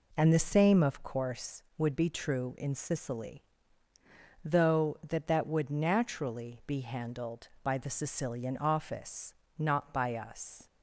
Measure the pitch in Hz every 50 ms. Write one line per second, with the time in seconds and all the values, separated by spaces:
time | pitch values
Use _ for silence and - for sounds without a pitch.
0 | _ _ - - 156 160 160 160 - - - 208 202 202 202 185 156 139 - -
1 | - - - 135 131 127 120 - - - - - _ _ _ - 156 151 135 -
2 | 165 170 - - - - 139 127 123 127 - - - 143 139 - - - 165 156
3 | - - 127 113 113 - - 143 _ _ _ _ _ _ _ _ _ _ _ _
4 | _ _ - - - - - - - 156 156 175 165 165 160 160 156 151 - -
5 | - 147 165 160 151 - 160 160 - - 156 160 147 127 147 147 156 160 190 226
6 | 240 - - - 151 127 113 120 117 120 117 113 - - 147 139 127 117 127 123
7 | 120 117 120 123 120 117 117 117 - - - - _ 139 135 131 - 135 - -
8 | 151 139 - - 143 123 117 123 120 127 131 - 143 156 156 156 - - 120 104
9 | - - - - - - _ _ _ _ _ - 156 156 143 143 139 - - 135
10 | 123 123 117 117 107 113 110 - - - - - - _ _ _